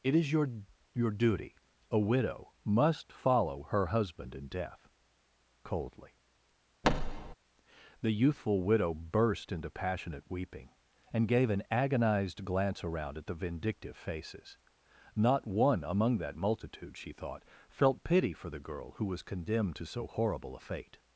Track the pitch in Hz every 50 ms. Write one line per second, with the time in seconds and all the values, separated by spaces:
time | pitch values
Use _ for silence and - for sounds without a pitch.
0 | - 131 143 165 165 139 151 156 147 131 120 110 101 _ - _ _ _ _ 120
1 | 117 113 107 104 117 117 101 87 - - _ _ _ _ _ _ _ _ 120 107
2 | 104 98 120 131 117 87 - - - - _ _ _ 110 104 113 135 165 156 -
3 | - _ - - - 131 127 120 95 76 69 71 73 - - 104 95 85 101 117
4 | 107 92 - - 67 64 64 67 69 67 - 90 87 87 - _ _ _ _ _
5 | _ _ _ _ _ _ _ _ _ _ _ _ _ - - 85 69 64 - -
6 | - - _ _ _ _ _ _ _ _ _ _ _ _ _ _ - - - -
7 | - - - - - - - _ _ _ _ _ _ _ - - - - - _
8 | - 113 107 104 120 147 143 - - 110 104 95 90 95 113 107 95 85 82 78
9 | 82 80 - 107 117 113 98 - - - 98 82 80 80 _ - 95 92 92 90
10 | - 87 78 69 _ _ 92 90 92 - - 76 67 65 _ _ _ _ _ _
11 | _ _ - 113 113 101 120 123 131 113 101 95 - _ 113 120 139 139 135 120
12 | 117 110 107 101 98 92 - - 98 95 92 95 98 101 92 - - 85 80 82
13 | 76 71 73 80 76 - 90 80 95 87 85 80 85 110 107 _ - 82 - -
14 | - - 82 78 78 - - - _ - - _ _ _ _ _ _ _ _ -
15 | - - _ 107 107 120 135 139 - 113 95 104 123 143 127 90 73 76 92 101
16 | 110 120 127 98 80 73 69 78 92 104 113 - - - - - 87 78 64 -
17 | - 80 71 - - 69 67 71 - - - - - _ _ - 139 135 131 104
18 | _ - 170 185 151 98 80 - - 85 71 76 71 - 76 69 65 64 - -
19 | 107 98 92 85 - - 101 92 82 101 107 113 107 90 80 - 85 - - 120
20 | - - - - 113 107 85 69 - 65 65 - - - 87 73 - _ - _
21 | _ _ _